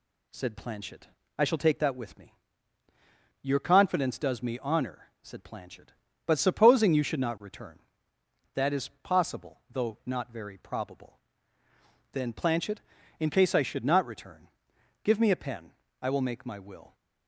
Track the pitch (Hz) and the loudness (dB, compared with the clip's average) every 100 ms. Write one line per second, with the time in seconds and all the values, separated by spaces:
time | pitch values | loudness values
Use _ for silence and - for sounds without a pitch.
0 | _ _ _ - 127 107 123 104 - - | _ _ _ -6 -6 -6 -10 -10 -12 -16
1 | - _ _ - 147 156 160 143 147 127 | -20 _ _ -4 -2 2 0 2 -2 -2
2 | 113 - 85 _ _ _ _ _ _ _ | -12 -14 -20 _ _ _ _ _ _ _
3 | _ _ _ _ 135 139 - 185 196 151 | _ _ _ _ -2 -2 4 4 4 0
4 | 131 - 139 120 120 120 139 160 113 - | -4 -2 -4 -4 -6 -6 -2 -2 -2 -10
5 | - _ - 117 - 107 90 - - _ | -20 _ -18 -18 -14 -16 -16 -20 -20 _
6 | _ _ - 151 190 - 226 254 208 151 | _ _ -2 2 2 8 8 8 4 4
7 | 147 139 123 110 101 - 101 78 _ _ | 2 -2 -4 -6 -14 -16 -16 -18 _ _
8 | _ _ _ _ _ - 139 143 - _ | _ _ _ _ _ -4 -2 -2 -6 _
9 | - 185 170 104 82 - _ 131 117 107 | -2 0 0 -6 -14 -20 _ -4 -4 -6
10 | - 127 117 113 104 98 - 123 107 92 | -6 -6 -6 -10 -12 -14 -8 -8 -8 -12
11 | - _ _ _ _ _ _ _ _ _ | -20 _ _ _ _ _ _ _ _ _
12 | _ 135 123 113 170 165 - 214 _ _ | _ -6 -6 -2 0 0 -2 -8 _ _
13 | - _ 156 190 185 170 127 139 120 180 | -20 _ 0 2 4 2 0 -4 2 2
14 | 123 107 98 80 80 _ _ _ _ _ | 2 -12 -16 -20 -20 _ _ _ _ _
15 | - 214 220 185 143 98 82 _ _ _ | -2 2 2 2 -4 -10 -12 _ _ _
16 | 131 139 127 120 123 101 95 90 80 _ | -4 -2 -2 -4 -10 -12 -14 -18 -20 _
17 | _ _ | _ _